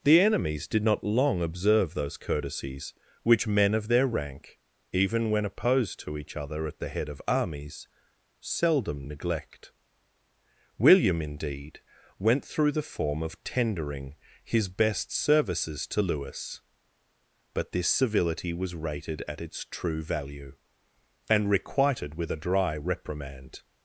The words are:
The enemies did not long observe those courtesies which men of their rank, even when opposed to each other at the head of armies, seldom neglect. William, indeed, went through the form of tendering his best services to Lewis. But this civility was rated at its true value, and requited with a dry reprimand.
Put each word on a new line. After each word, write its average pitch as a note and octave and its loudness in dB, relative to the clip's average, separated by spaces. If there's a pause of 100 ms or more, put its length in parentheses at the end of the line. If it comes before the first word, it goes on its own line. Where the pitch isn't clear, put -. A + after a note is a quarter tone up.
The D3+ 8
enemies A#2+ 2
did G#2+ 2
not G#2+ 4
long G#2+ 2
observe F2+ 2
those D2 -4
courtesies C#2 -4 (280)
which A#2 4
men G#2 2
of G#2+ -4
their B2 2
rank, C#2+ -6 (320)
even G#2+ 2
when G#2+ 2
opposed A#2+ 0
to D2+ -6
each D2 -8
other D#2 -4
at D#2 -6
the D2 -4
head D2+ -4
of C#2+ -10
armies, D#2+ -4 (520)
seldom F2+ 0
neglect. D2+ -6 (1040)
William, A#2 6
indeed, D2 -6 (380)
went A#2 4
through D3 2
the D3 -4
form D2+ -2
of D#2+ -6
tendering D2 -2 (280)
his G#2 0
best G#2+ 0
services G2+ 0
to - 0
Lewis. D2+ -4 (960)
But F2 -4
this F2+ 0
civility F2+ 0
was F2 -4
rated D#2 -4
at D2+ -8
its - -10
true D#2+ -2
value, C#2+ -6 (720)
and G#2+ 2
requited G2+ 0
with D#2+ -2
a D#2 -4
dry F2+ 2
reprimand. D2 -6 (240)